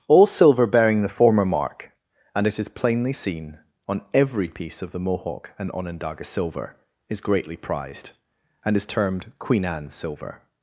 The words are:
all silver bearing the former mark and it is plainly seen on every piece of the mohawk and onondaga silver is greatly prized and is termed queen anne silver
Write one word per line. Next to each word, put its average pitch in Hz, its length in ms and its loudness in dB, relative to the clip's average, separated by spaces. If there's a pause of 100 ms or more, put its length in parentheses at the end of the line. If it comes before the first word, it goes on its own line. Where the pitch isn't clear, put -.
all 180 180 10
silver 139 400 6
bearing 110 380 4
the 98 60 -2
former 110 360 4
mark 76 460 -4 (420)
and 104 140 0
it 101 100 -2
is 107 100 -4
plainly 120 460 -2
seen 80 480 -6 (260)
on 98 180 -6 (100)
every 127 340 2
piece - 340 -8
of 87 120 -10
the 92 60 -6
mohawk 90 600 -6
and 95 140 -6
onondaga 82 500 -8
silver 82 540 -4 (320)
is 104 100 -6
greatly 87 380 -2
prized 71 540 -8 (520)
and 107 140 0
is 101 80 2
termed 95 540 -2
queen 104 260 0
anne 78 240 -6
silver 73 520 -8 (220)